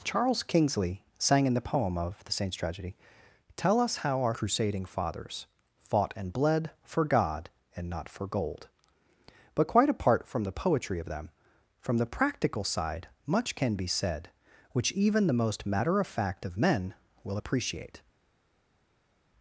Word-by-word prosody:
Charles 240 -1 +2
Kingsley 105 - +1 0.2
sang 140 0 +6
in 130 - +3
the 125 - +1
poem 90 -5 -1
of 85 +4 -5
The - - -17
Saints 100 -2 -1
Tragedy: 90 +2 -6 0.6
"Tell 200 +7 +4
us 240 -1 +2
how 135 -3 0
our 115 -2 +2
crusading 105 -3 -1
fathers - - -6 0.3
Fought - - 0
and 95 -2 -7
bled 155 - +2
for 165 - 0
God 85 - +1 0.3
and 85 0 -7
not 80 -4 -7
for - - -8
gold." - - -5 0.9
But 155 - +3
quite 245 +5 +7
apart 125 - +3
from 110 -5 -3
the 95 - -5
poetry 120 - 0
of 80 - -10
them, 80 0 -8 0.5
from 125 -2 0
the 120 0 +2
practical 275 - 0
side - - -3 0.2
much 235 - 0
can 125 -6 +1
be 95 -2 -4
said 90 - -1 0.4
which 125 - +1
even 210 +1 +4
the 120 -7 +3
most 110 -2 -1
matter 105 - +2
of 195 - +1
fact 100 -1 -4
of 95 -2 -7
men 95 -5 +2 0.3
will 100 +1 -4
appreciate. 105 +1 -4
115 Hz, 160 wpm, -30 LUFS, 95-155 Hz, 0.9 s, quite